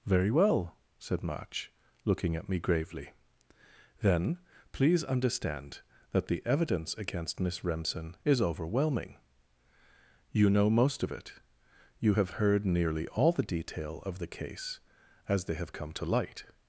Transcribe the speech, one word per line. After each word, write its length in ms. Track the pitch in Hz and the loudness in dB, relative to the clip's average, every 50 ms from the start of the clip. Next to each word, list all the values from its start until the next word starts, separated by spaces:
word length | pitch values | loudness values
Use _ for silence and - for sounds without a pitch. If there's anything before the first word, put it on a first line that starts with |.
| _ | _
"Very 260 | 101 95 92 92 104 | 4 4 4 4 4
well," 460 | 120 151 190 214 170 110 87 82 - _ _ _ _ _ | 4 4 4 4 4 2 0 -4 -10 _ _ _ _ _
said 240 | - - 92 85 - | -4 -4 -4 -2 -2
March, 480 | 82 73 - - _ - - - - _ _ _ _ _ _ _ | -4 -6 -6 -8 _ -10 -10 -10 -10 _ _ _ _ _ _ _
looking 300 | 107 95 - - 85 82 | 0 0 2 2 -2 -2
at 140 | 82 - - | -2 -2 -2
me 100 | 95 87 | -4 -2
gravely, 520 | - - 87 80 80 - - 76 67 - _ _ _ _ _ _ _ _ - _ - _ - - - _ _ _ | 2 2 2 2 0 -4 -8 -12 -12 -12 _ _ _ _ _ _ _ _ -20 _ -20 _ -20 -20 -20 _ _ _
"then 380 | - 101 90 82 87 113 175 - _ _ _ - _ _ | 4 4 4 4 2 0 -2 -4 _ _ _ -20 _ _
please 320 | - - 131 156 180 165 - | -2 2 4 4 4 2 2
understand 760 | - 135 127 123 120 - - - 87 76 69 69 69 - - _ _ _ _ _ _ | 0 -2 0 0 0 -2 -2 -4 -4 -4 -4 -8 -12 -16 -16 _ _ _ _ _ _
that 160 | - 98 - | 0 0 2
the 140 | - 85 - - | 2 -4 -2 0
evidence 480 | 113 131 156 170 160 107 80 82 - - | -2 0 0 2 0 0 -2 -2 -6 -8
against 440 | - 104 - - 87 82 - - - | -8 -8 -6 -6 -6 -6 -6 -4 -2
Miss 240 | 90 90 85 - - | -2 -2 -2 -2 -4
Remsen 540 | 87 80 82 80 - - 80 80 80 - _ _ | -4 -4 -2 -4 -6 -6 -6 -10 -10 -14 _ _
is 160 | 143 143 123 | 0 2 2
overwhelming. 760 | 104 85 80 - 82 80 98 127 151 156 143 95 - - - - _ _ _ _ _ _ _ _ _ _ _ _ _ _ _ _ _ _ _ _ _ _ | 2 0 -2 -4 -6 -2 0 0 0 0 0 -2 -4 -6 -14 -20 _ _ _ _ _ _ _ _ _ _ _ _ _ _ _ _ _ _ _ _ _ _
You 180 | - 110 104 101 | 4 6 6 6
know 200 | 101 101 104 107 | 6 6 4 4
most 340 | 110 113 123 143 - - - | 4 4 4 2 2 -2 -4
of 80 | 85 | -4
it, 220 | 71 58 - - - - _ _ _ _ _ _ _ - - _ _ _ | -4 -10 -10 -14 -20 -20 _ _ _ _ _ _ _ -20 -20 _ _ _
you 160 | 113 107 98 | 2 2 4
have 180 | 110 98 92 | 4 2 0
heard 340 | - - 107 101 101 104 104 | 0 0 2 4 4 4 2
nearly 420 | 98 87 87 85 82 78 80 - - | 2 2 2 2 2 0 -2 -4 -4
all 220 | - - 127 165 | -2 2 2 2
the 120 | 175 - - | 2 0 -2
detail 580 | - 87 82 80 - - 90 78 78 80 - - | -2 -4 -4 -4 -6 -6 -6 -6 -6 -8 -6 -6
of 140 | 95 87 90 | -8 -6 -6
the 80 | 90 | -8
case 520 | 85 - - 80 - - - - - - - _ _ _ _ _ _ _ _ _ | -10 -8 -8 -8 -8 -8 -10 -12 -12 -12 -14 _ _ _ _ _ _ _ _ _
as 180 | - 101 95 90 | -2 -2 0 0
they 100 | - 80 | -4 -4
have 180 | 76 87 82 - | -4 -4 -8 -6
come 180 | - 76 78 80 | -10 -10 -8 -6
to 120 | - 78 | -6 -2
light. 400 | 80 104 123 95 - - - - - _ _ _ | 0 0 0 -2 -4 -10 -18 -18 -18 _ _ _